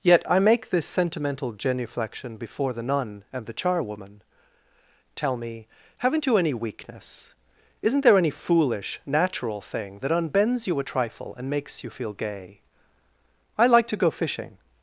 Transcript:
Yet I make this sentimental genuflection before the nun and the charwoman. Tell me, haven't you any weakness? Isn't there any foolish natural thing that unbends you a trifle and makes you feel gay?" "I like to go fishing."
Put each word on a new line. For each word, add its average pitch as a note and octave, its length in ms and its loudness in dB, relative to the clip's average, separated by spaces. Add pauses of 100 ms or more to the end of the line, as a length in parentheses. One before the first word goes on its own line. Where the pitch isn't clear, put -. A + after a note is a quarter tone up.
Yet F3 240 6
I F3+ 120 4
make A3 320 4
this E3+ 160 0
sentimental D3 640 -2
genuflection A#2 840 -4
before C3 360 -4
the A2+ 100 -6
nun A#2+ 480 -4
and B2 140 -8
the - 80 -10
charwoman. G#2 680 -4 (960)
Tell C3+ 220 -2
me, A2+ 300 -10 (320)
haven't C#4 260 0
you B3 120 4
any D#3+ 180 4
weakness? - 800 -8 (480)
Isn't C4 200 2
there A3+ 140 8
any E3+ 140 4
foolish C3+ 760 0
natural C#3 560 -2
thing G2+ 400 -8
that C3+ 100 -2
unbends G3 540 0
you D#3+ 140 0
a C#3 40 -4
trifle A#2 560 -4
and C3 140 -6
makes C#3+ 320 -6
you A#2 80 -8
feel A2 220 -6
gay?" G2+ 460 -8 (1000)
"I A#3 100 6
like A#3 220 6
to G#3+ 80 -2
go F3 120 4
fishing." G#2+ 500 -4 (240)